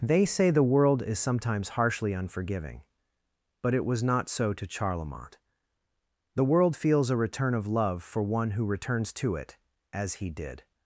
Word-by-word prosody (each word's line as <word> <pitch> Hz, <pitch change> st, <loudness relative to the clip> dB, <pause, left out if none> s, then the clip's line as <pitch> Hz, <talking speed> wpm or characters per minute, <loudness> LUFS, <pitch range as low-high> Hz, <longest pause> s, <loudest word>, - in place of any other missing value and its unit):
"They 165 Hz, +11 st, +5 dB
say 190 Hz, -1 st, +4 dB
the 150 Hz, -6 st, +5 dB
world 140 Hz, -2 st, +5 dB
is 110 Hz, -2 st, -2 dB
sometimes 115 Hz, -6 st, -2 dB
harshly 115 Hz, -3 st, +1 dB
unforgiving, 90 Hz, -7 st, -7 dB, 0.8 s
but 125 Hz, 0 st, +1 dB
it 130 Hz, -, 0 dB
was 120 Hz, -1 st, -1 dB
not 125 Hz, 0 st, +1 dB
so 110 Hz, -4 st, 0 dB
to 100 Hz, -, -7 dB
Charlemont. 85 Hz, -7 st, -6 dB, 1.0 s
The 135 Hz, +1 st, +2 dB
world 170 Hz, +3 st, +5 dB
feels 145 Hz, -4 st, +3 dB
a 130 Hz, -, +2 dB
return 125 Hz, +3 st, -1 dB
of 110 Hz, -3 st, -2 dB
love 105 Hz, -5 st, 0 dB
for 105 Hz, +4 st, -4 dB
one 115 Hz, +2 st, -1 dB
who 110 Hz, +3 st, -2 dB
returns 105 Hz, +2 st, -2 dB
to -, -, 0 dB
it -, -, -11 dB, 0.4 s
as 95 Hz, -2 st, -3 dB
he 95 Hz, -4 st, -7 dB
did. 75 Hz, -, -11 dB
115 Hz, 170 wpm, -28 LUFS, 100-130 Hz, 1.0 s, They